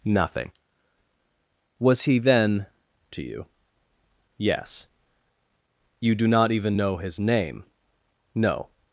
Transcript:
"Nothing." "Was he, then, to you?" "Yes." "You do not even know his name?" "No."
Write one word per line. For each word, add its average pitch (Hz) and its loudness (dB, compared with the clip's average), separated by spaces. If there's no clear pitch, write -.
"Nothing." 92 -2
"Was 127 2
he, 131 2
then, 110 2
to - -12
you?" 58 -12
"Yes." - -4
"You 113 2
do 113 0
not 113 4
even 104 -2
know 98 -2
his 92 -10
name?" 101 -2
"No." 107 -2